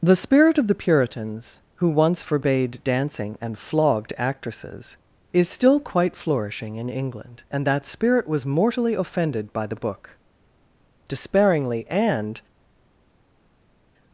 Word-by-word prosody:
The 185 +2 +7
spirit 310 - +6
of 290 - +4
the 205 -1 +2
Puritans, 120 - -1 0.2
who 175 -2 +1
once 160 +3 +3
forbade 135 -4 -1
dancing 125 -5 -2
and 115 -2 -7
flogged 145 -8 0
actresses, 125 -2 -7 0.4
is 175 0 +3
still 270 +3 +5
quite 180 - 0
flourishing 110 -6 -4
in 120 +2 -6
England, 125 -2 -8
and 140 0 -3
that 140 0 +1
spirit 235 - +1
was 150 -3 -2
mortally 225 - +1
offended 155 - -3
by 110 -1 -4
the - - -7
book. - - -9 0.9
Despairingly 140 - +1
and 155 - -1
140 Hz, 125 wpm, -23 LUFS, 120-180 Hz, 0.9 s, The